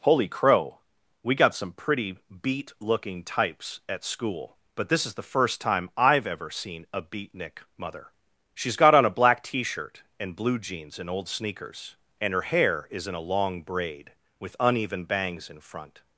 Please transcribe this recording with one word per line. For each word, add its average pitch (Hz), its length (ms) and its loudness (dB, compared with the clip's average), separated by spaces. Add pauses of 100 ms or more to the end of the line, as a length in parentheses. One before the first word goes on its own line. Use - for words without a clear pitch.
Holy 143 260 4
crow! 98 520 2 (420)
We 127 140 -2
got 135 180 6
some 90 200 -8
pretty 110 440 -4 (240)
beat 135 400 -6
looking 104 400 -4
types - 680 -4
at 95 160 -8
school, 90 540 -8 (160)
but 92 160 -6
this 160 160 0
is 110 80 -10
the - 160 -12
first 127 320 0
time 90 340 -2
I've 131 300 4
ever 85 240 -8
seen 82 420 -12
a 95 120 -6
beatnik 92 560 -12 (180)
mother. 80 300 -10 (480)
She's - 220 -6
got 156 180 10
on 139 80 10
a 104 140 2
black 123 260 6
T - 180 -4
shirt - 420 -8 (140)
and 92 200 -8
blue 123 200 0
jeans 82 420 -10
and 87 100 -8
old 92 180 -6
sneakers, - 680 -10 (240)
and 101 120 0
her 92 100 0
hair 101 460 2
is 95 200 -8
in 90 60 -6
a 82 40 -6
long 92 420 -2
braid, 82 520 -6 (260)
with 95 180 -12
uneven 110 460 0
bangs 92 460 -4
in 76 100 -18
front. 76 400 -16 (180)